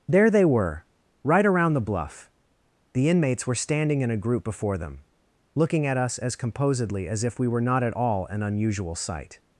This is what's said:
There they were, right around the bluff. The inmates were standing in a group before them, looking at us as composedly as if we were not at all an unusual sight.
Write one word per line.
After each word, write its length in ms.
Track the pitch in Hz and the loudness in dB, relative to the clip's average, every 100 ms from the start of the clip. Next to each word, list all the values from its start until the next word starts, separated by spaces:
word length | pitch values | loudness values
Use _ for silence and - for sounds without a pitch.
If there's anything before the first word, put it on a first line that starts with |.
| - | 2
There 220 | 175 220 | 4 6
they 160 | 208 | 6
were, 400 | 180 120 90 78 _ _ _ _ | 6 4 2 -4 _ _ _ _
right 220 | 135 180 | 2 4
around 280 | 208 180 170 | 4 4 2
the 80 | 147 | 2
bluff. 480 | 104 95 73 - - _ _ _ _ _ _ | 0 -2 -4 -10 -20 _ _ _ _ _ _
The 160 | 127 143 | 0 2
inmates 360 | 175 139 123 - | 2 2 0 -2
were 100 | 120 | -4
standing 460 | - 151 151 139 | -2 -2 0 0
in 80 | 123 | 0
a 80 | 113 | -2
group 260 | 107 120 | 0 -2
before 340 | - 98 104 95 | -2 -4 -4 -4
them, 260 | 80 69 _ _ _ _ _ | -6 -12 _ _ _ _ _
looking 320 | 135 160 160 143 | -2 0 0 0
at 120 | 131 | 0
us 200 | 127 - | -2 -4
as 180 | 123 - | -6 -4
composedly 720 | 117 - 143 127 110 101 85 | -8 -2 -2 0 -2 -4 -4
as 160 | 107 | -4
if 140 | 117 - | -4 -2
we 100 | 123 | -2
were 120 | 117 | 0
not 220 | 120 127 | 0 0
at 120 | 120 | -2
all 340 | - 120 98 90 | -2 -2 -2 -4
an 160 | 104 | -4
unusual 520 | 104 104 110 101 85 | -2 0 -2 -2 -6
sight. 460 | 82 - 80 - - _ | -8 -8 -8 -12 -20 _